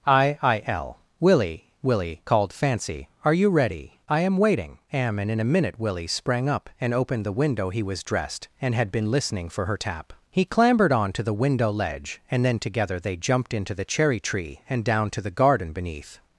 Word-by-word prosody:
I 140 +2 +5
I 125 -6 +3
L" - - -5 0.2
WILLIE, 130 - +3
Willie," 90 -10 -1
called 105 -4 +3
Fancy," 105 - -2 0.2
are 150 +1 +5
you 200 +4 +5
ready? 110 - 0
I 150 +1 +3
am 190 +1 +2
waiting;" 205 -3 +2
am 125 -7 -1
and 100 +1 -3
in 110 0 -1
a - - 0
minute 145 0 +1
Willie 95 -7 -4
sprang 125 - 0
up 145 - -2
and 120 -1 -1
opened 125 -2 -1
the 105 - -2
window; 120 -6 0
he 110 +4 -3
was 95 -4 -5
dressed, - - -4
and 130 -3 -1
had 115 -4 0
been 110 0 -1
listening 105 -11 -1
for 80 - -4
her - - -2
tap. - - -7 0.2
He 185 +1 +2
clambered 230 - +5
on 105 -6 +1
to - - -3
the 110 - -1
window 125 -1 +2
ledge, 75 -9 -5
and 125 0 +2
then 120 -4 +2
together 95 -2 -2
they 95 -3 -5
jumped 125 +6 0
into 100 -4 -4
the 95 - -5
cherry 140 - +2
tree 80 -9 -5
and 120 -5 -2
down 110 -3 +2
to - - -6
the 105 - -6
garden 115 - +3
beneath. 85 -5 -9
115 Hz, 210 wpm, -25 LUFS, 95-135 Hz, 0.2 s, I